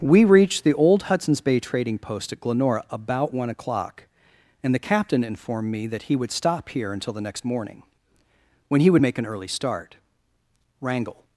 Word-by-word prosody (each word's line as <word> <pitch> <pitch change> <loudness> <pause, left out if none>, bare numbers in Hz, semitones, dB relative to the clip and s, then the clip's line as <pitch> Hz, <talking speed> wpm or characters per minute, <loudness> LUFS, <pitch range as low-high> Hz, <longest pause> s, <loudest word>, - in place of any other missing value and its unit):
We 175 +9 +8
reached 195 -1 +7
the 150 - +5
old 175 +7 +5
Hudson's 155 -7 0
Bay 130 -3 +2
trading 115 -2 -4
post 105 -3 -8
at - - -15
Glenora 120 -1 0
about 125 +5 -4
one 125 -2 -3
o'clock, 115 - -7 0.6
and 130 -1 +1
the 130 - 0
captain 205 - +1
informed 110 0 -6
me 110 0 -5
that 110 -2 -7
he 145 - 0
would 120 -5 -4
stop 170 0 -1
here 110 -8 -5
until 100 +5 -6
the 105 - -10
next 105 -1 -8
morning, 120 -4 -6 0.9
when 140 0 +4
he 180 +5 +7
would 165 -5 +6
make 135 -4 +2
an 120 - -3
early 105 -4 -9
start 95 - -5 0.8
Wrangell. 125 -4 -5
125 Hz, 185 wpm, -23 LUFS, 110-150 Hz, 0.9 s, We